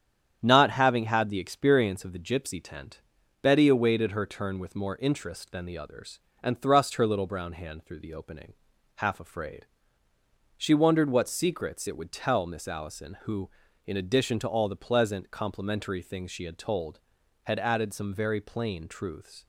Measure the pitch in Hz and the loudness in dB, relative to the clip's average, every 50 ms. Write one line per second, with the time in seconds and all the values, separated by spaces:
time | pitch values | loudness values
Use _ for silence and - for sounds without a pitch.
0 | _ _ _ _ _ _ _ _ - 117 127 139 143 117 107 127 131 131 123 120 | _ _ _ _ _ _ _ _ 6 8 8 10 8 6 4 4 4 4 4 2
1 | 113 107 117 113 110 104 104 95 87 - - _ - 139 139 135 117 101 95 - | 0 2 2 2 2 0 -2 -4 -6 -6 -8 _ 4 6 6 6 6 2 -2 -6
2 | - 95 90 92 87 - 117 131 - - - 85 - - 78 71 69 - - _ | -10 -12 -12 -12 -4 -4 -4 -4 -2 -6 -10 -10 -12 -12 -14 -14 -14 -16 -20 _
3 | _ _ _ _ _ _ _ _ - 135 143 147 147 143 135 120 117 117 113 117 | _ _ _ _ _ _ _ _ 4 6 6 8 8 8 8 6 6 4 4 4
4 | 113 101 101 107 101 - - - 104 98 95 95 90 85 _ 101 98 98 95 - | 2 0 0 -4 -4 -4 -6 -6 -4 -4 -4 -6 -8 -8 _ -6 -4 -4 -4 -2
5 | 127 143 147 - - 87 82 - - _ - 92 87 87 87 80 71 - - - | 0 0 0 -2 -4 -12 -12 -12 -14 _ -10 -10 -8 -8 -8 -10 -10 -12 -14 -18
6 | - - - _ _ _ _ _ - 123 123 - - 135 139 139 135 - - - | -16 -18 -20 _ _ _ _ _ -4 -4 -4 -2 2 6 6 6 6 4 0 0
7 | 120 107 104 101 95 87 101 92 87 85 87 82 90 80 78 80 _ _ 85 78 | 2 2 2 -2 -2 -4 -4 -6 -6 -8 -8 -10 -12 -12 -12 -14 _ _ -14 -14
8 | 80 82 80 78 - - 80 73 - - - _ _ _ _ _ _ _ _ - | -12 -12 -12 -12 -12 -14 -16 -16 -16 -20 -20 _ _ _ _ _ _ _ _ -4
9 | 110 101 - - 85 - - 90 78 67 - - - _ _ _ _ _ _ _ | -2 -2 -2 -4 -14 -12 -10 -10 -10 -8 -10 -16 -20 _ _ _ _ _ _ _
10 | _ _ _ _ _ _ _ _ _ _ _ _ - - 156 147 160 160 160 160 | _ _ _ _ _ _ _ _ _ _ _ _ 2 2 4 6 6 6 6 4
11 | 156 143 123 123 123 - - - - - - - - 78 - - - 101 78 73 | 2 4 2 2 2 0 -4 -2 -2 -2 -2 -4 -8 -8 -8 -8 -8 -8 -8 -8
12 | 82 90 - - - 135 127 107 87 85 85 - - 98 85 80 78 76 - - | -10 -12 -12 -6 -2 0 0 0 0 -2 -8 -10 -8 -8 -8 -8 -10 -12 -12 -14
13 | - 76 - - - - 107 98 95 - _ _ _ _ _ _ _ - 98 98 | -14 -16 -16 -12 -8 -6 -6 -6 -6 -8 _ _ _ _ _ _ _ -6 -4 -4
14 | 92 92 127 131 127 - 123 107 - 110 90 113 107 98 95 - - - 120 120 | -2 2 2 2 2 2 -2 -2 -2 -2 -2 0 0 -2 -4 -8 -4 0 2 2
15 | 117 101 104 95 90 _ - - 110 101 - - 98 101 107 104 - - 98 90 | 2 2 0 -8 -8 _ -8 -6 -6 -6 -6 -6 -6 -4 -4 -4 -4 -6 -8 -8
16 | 85 - 101 95 92 85 - - 90 82 82 - - - 107 92 82 78 - _ | -8 -8 -10 -10 -8 -10 -10 -10 -10 -10 -10 -10 -4 -4 -2 -2 -4 -6 -12 _
17 | _ _ _ _ _ _ _ _ _ - 110 107 98 117 117 113 113 104 - - | _ _ _ _ _ _ _ _ _ -4 -4 -2 0 0 0 0 -2 -4 -6 -8
18 | 104 101 95 110 110 107 110 104 - - - 117 117 110 98 82 78 - - - | -8 -6 -4 -4 -2 -2 -2 -4 -6 -8 -8 -6 -4 -4 -6 -8 -10 -14 -10 -8
19 | 104 92 76 - - - - - _ | -8 -8 -8 -10 -16 -20 -20 -20 _